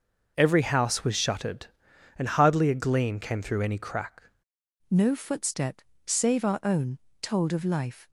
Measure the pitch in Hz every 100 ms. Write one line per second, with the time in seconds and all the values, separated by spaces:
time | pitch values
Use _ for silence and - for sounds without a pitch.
0 | _ _ _ - 156 170 135 139 117 -
1 | 127 107 - 101 113 92 - _ _ _
2 | - - 127 - 147 160 156 131 131 131
3 | 120 107 - 110 98 107 104 104 - 113
4 | - - _ _ _ _ _ _ _ 185
5 | 220 269 - 277 - - 131 - _ _
6 | - - 233 254 214 196 202 180 127 -
7 | - _ - 202 165 170 180 165 127 -
8 | -